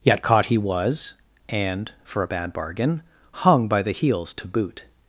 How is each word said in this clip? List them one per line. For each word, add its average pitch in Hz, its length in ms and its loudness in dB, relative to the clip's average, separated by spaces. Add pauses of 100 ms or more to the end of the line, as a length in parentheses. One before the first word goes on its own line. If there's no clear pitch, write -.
Yet 107 200 4
caught 110 240 4
he 117 100 2
was, 101 560 -2 (340)
and, 101 440 -4 (120)
for - 200 -4
a 90 40 0
bad 87 280 -6
bargain, 113 480 -4 (300)
hung 135 360 4
by 104 140 2
the 101 100 -2
heels 95 420 -2
to - 140 -12
boot. 95 380 -4 (240)